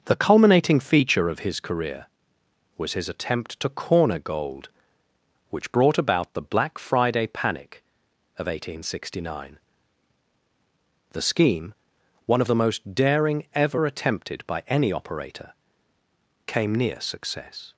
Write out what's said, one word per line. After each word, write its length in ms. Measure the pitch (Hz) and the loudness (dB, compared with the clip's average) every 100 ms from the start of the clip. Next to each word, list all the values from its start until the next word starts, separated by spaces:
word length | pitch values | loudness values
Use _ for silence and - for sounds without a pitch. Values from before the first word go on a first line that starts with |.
The 100 | - | 0
culminating 640 | 131 - 214 220 180 - 143 | 0 6 8 8 6 6 0
feature 500 | - 151 131 - 85 | 4 2 4 0 0
of 100 | 76 | -2
his 200 | 101 - | -6 -6
career 480 | - 85 78 67 - _ _ _ _ _ _ | -6 -4 -4 -8 -16 _ _ _ _ _ _
was 180 | - 80 | -8 -6
his 140 | 98 87 | -4 -6
attempt 520 | - - 120 113 - | -10 -2 -2 -2 -8
to 100 | 135 | -8
corner 480 | - - 170 147 82 | -6 2 4 4 0
gold, 520 | - 78 71 67 - _ _ _ _ _ _ _ _ | -4 -6 -6 -8 -16 _ _ _ _ _ _ _ _
which 200 | 76 - | -10 -2
brought 280 | 120 139 151 | 2 4 4
about 340 | 127 90 87 | 0 0 -2
the 80 | - | -8
Black 380 | 76 104 151 - | -2 -2 -2 -6
Friday 480 | - 127 123 117 113 | -2 2 2 0 -4
panic 560 | - 113 78 69 - _ _ _ _ _ - | -4 -4 -4 -12 -20 _ _ _ _ _ -8
of 80 | 87 | -6
eighteen 340 | 80 - 82 | -6 -8 -10
sixty 380 | 82 85 - 98 | -10 -10 -8 -8
nine. 400 | 85 73 69 73 _ _ _ _ _ _ _ _ _ _ _ _ _ _ _ | -8 -10 -12 -20 _ _ _ _ _ _ _ _ _ _ _ _ _ _ _
The 100 | 82 | -4
scheme, 540 | - - 160 85 87 - _ _ _ _ | -2 4 4 2 -6 -16 _ _ _ _
one 160 | - 123 | 0 2
of 80 | 123 | 4
the 140 | 117 | 2
most 340 | 113 - 104 | 2 0 -6
daring 480 | 92 135 147 156 151 - | 0 2 2 0 -2 -4
ever 320 | 147 147 160 151 | 0 0 0 -2
attempted 580 | - 139 101 - 67 - | 0 -2 -2 -6 -12 -6
by 160 | 82 - | -8 -2
any 240 | 135 123 | 0 0
operator, 580 | 82 - 78 73 - - _ _ _ _ _ _ _ _ _ - | -2 -6 -10 -8 -14 -18 _ _ _ _ _ _ _ _ _ -4
came 260 | 120 104 | -2 0
near 280 | 110 120 - | 0 -2 -4
success. 680 | - - - - - - - | -10 -10 -10 -12 -12 -20 -20